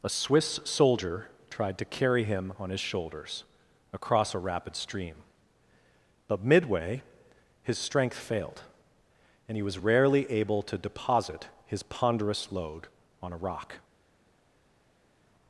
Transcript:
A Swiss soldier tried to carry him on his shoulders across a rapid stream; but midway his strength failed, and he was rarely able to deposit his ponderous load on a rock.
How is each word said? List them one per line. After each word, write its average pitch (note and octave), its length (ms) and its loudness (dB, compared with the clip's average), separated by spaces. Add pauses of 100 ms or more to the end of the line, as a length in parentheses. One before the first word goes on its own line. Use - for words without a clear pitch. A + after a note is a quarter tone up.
A G2+ 60 -2
Swiss - 540 2
soldier G#2 640 2 (240)
tried G2 260 -2
to - 80 -4
carry B2 380 2
him G2 340 -2
on F#2+ 140 -6
his F#2+ 80 -4
shoulders D#2 640 -6 (500)
across G#2 400 2
a G2+ 60 -2
rapid F2+ 360 -4
stream; F2+ 380 -6 (1120)
but G2 160 -2
midway A#2 600 4 (580)
his A#2+ 160 -2
strength B2+ 400 0
failed, - 460 -6 (840)
and A2+ 80 -8
he G#2+ 60 -4
was G2 160 -4
rarely C3 560 4
able G#2+ 300 0
to - 160 -6
deposit G2+ 720 -2 (160)
his G2+ 180 -6
ponderous G#2+ 680 0
load E2 380 -8 (340)
on F2 120 -8
a E2+ 40 -12
rock. F2 420 -6 (1700)